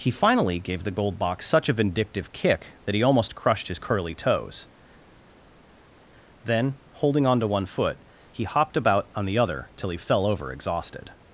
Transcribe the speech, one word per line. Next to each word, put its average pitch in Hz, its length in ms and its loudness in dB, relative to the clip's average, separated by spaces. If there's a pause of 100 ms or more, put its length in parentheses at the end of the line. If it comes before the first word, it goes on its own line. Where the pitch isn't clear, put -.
He - 80 2
finally 160 500 2
gave 90 240 -6
the 95 140 -4
gold 101 220 -2
box 90 260 -2
such 156 240 4
a 139 60 0
vindictive 104 580 0
kick - 360 0 (180)
that 104 80 -2
he 107 80 2
almost 127 340 2
crushed - 320 0
his 87 100 -6
curly 87 360 -2
toes; 78 520 -2 (1800)
then 120 320 0 (140)
holding 143 360 2
onto 123 200 4
one 101 180 0
foot, 90 380 -2 (300)
he 117 100 -6
hopped 147 340 -2
about 104 380 2
on 101 100 -2
the 98 140 0
other 82 380 -2
till 95 140 -4
he 85 60 -4
fell 101 300 0
over 80 240 -2
exhausted. 82 600 -6 (220)